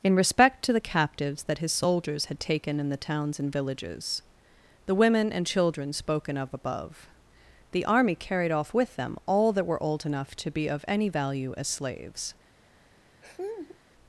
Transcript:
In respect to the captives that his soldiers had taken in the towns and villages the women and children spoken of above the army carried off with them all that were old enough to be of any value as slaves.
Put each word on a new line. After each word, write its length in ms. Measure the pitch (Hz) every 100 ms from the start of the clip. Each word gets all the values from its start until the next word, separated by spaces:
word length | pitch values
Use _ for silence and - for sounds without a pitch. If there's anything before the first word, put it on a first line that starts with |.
In 120 | 196
respect 480 | 185 190 - 262 -
to 100 | -
the 80 | 226
captives 600 | - 170 151 - 143 147
that 160 | - 147
his 120 | 160
soldiers 540 | - 175 175 160 147
had 140 | - 143
taken 400 | - 156 151 147
in 100 | 143
the 80 | 139
towns 420 | - 151 147 147
and 140 | 143
villages 720 | 143 135 131 - 82 - - - _ _ - - _ -
the 80 |
women 360 | 190 226 220 214
and 140 | 180
children 480 | 175 196 170 156 139
spoken 440 | 147 - 151 - 139
of 140 | 135
above 500 | 135 127 101 80 - - - _ - - - -
the 160 | 180
army 300 | - 233 240
carried 360 | 165 - 185 170
off 220 | 156 147
with 220 | 226 247
them 200 | - 127 - -
all 260 | 196 226
that 140 | 208 175
were 140 | 160
old 220 | 156 151 151
enough 260 | 143 135 -
to 120 | 160
be 180 | 156 151
of 160 | 147 -
any 200 | 208 208
value 460 | 156 139 135 131
as 120 | - 139
slaves. 680 | - 135 95 90 - - - _ _ _ _ _ _ _ _ - - 392 440 294 - _ _